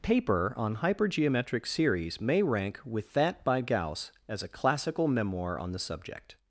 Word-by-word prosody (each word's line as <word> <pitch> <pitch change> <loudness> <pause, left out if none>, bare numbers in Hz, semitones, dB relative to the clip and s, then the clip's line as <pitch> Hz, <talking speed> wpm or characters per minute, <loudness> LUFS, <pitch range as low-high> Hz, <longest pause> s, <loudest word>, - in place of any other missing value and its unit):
paper 110 - +2
on 110 -1 -2
hypergeometric 150 - +1
series 85 - +1
may 135 - +3
rank 100 - 0
with 110 -4 -6
that 155 +5 +2
by 130 -1 +3
Gauss 110 - -2 0.2
as - - -5
a - - -8
classical 150 +5 +1
memoir 95 -9 -1
on 90 - -6
the 90 - -6
subject. - - -8
120 Hz, 155 wpm, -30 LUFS, 100-155 Hz, 0.2 s, may